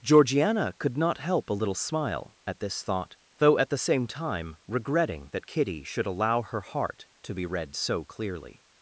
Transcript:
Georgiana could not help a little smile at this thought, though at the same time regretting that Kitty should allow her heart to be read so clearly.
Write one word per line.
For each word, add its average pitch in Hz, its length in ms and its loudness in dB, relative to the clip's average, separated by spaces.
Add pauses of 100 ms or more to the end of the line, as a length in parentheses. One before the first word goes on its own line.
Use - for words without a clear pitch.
Georgiana 147 760 6
could 123 180 -2
not 165 220 0
help 151 320 -2
a 101 80 0
little 101 160 0
smile 127 600 -4 (120)
at 95 120 -6
this - 220 -4
thought, 92 360 -4 (200)
though 151 220 6
at 135 100 2
the 143 80 -2
same 131 300 2
time 90 500 -6 (100)
regretting 113 640 -2
that - 160 -6
Kitty 95 380 -2
should 107 240 -4
allow 110 340 0
her 110 200 -6
heart - 480 -6 (140)
to 101 120 -8
be 90 100 -4
read 82 300 -4
so 90 300 -4
clearly. 85 600 -10 (180)